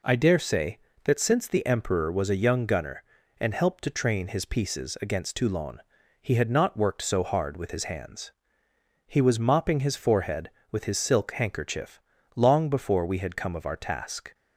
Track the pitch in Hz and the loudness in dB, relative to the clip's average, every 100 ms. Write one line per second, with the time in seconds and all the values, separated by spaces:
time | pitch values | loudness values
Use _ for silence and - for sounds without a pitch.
0 | - 123 151 175 - 90 78 - _ _ | 2 4 6 4 2 0 0 -6 _ _
1 | - 143 - 240 - 185 - 120 - 90 | 0 0 2 2 2 -2 2 -2 0 0
2 | 80 92 98 98 117 127 113 95 73 65 | 0 0 0 2 2 2 0 -2 -2 -12
3 | _ _ _ _ 113 104 180 - 147 - | _ _ _ _ -4 2 0 0 -8 -2
4 | 123 104 90 98 - - 101 - 65 - | -2 -2 -2 -6 -4 -2 -2 -6 -8 -8
5 | 101 98 80 - 120 90 71 60 _ _ | -4 -4 -4 -2 -2 -2 -6 -12 _ _
6 | _ _ - 120 113 131 185 - 104 - | _ _ 0 2 2 2 2 0 -2 -2
7 | - 95 90 98 73 80 85 80 - 82 | -2 0 0 -2 -2 -6 -8 -6 -6 -8
8 | 58 - - _ _ _ _ _ _ _ | -10 -16 -18 _ _ _ _ _ _ _
9 | _ 147 127 113 117 151 - 151 139 - | _ 4 4 4 4 2 2 0 -2 -2
10 | - 104 90 78 85 _ _ 107 - 98 | 2 2 0 -6 -8 _ _ -6 -4 -4
11 | - 113 - - 113 - 73 - - - | 2 2 0 -4 -4 -4 -8 -8 -10 -16
12 | _ _ _ - 120 147 156 135 - 95 | _ _ _ 4 6 6 2 -2 2 2
13 | 85 95 92 - 95 85 73 78 - 69 | 2 -2 -4 -6 -6 -4 -6 -6 -6 -8
14 | - - - _ _ | -8 -12 -14 _ _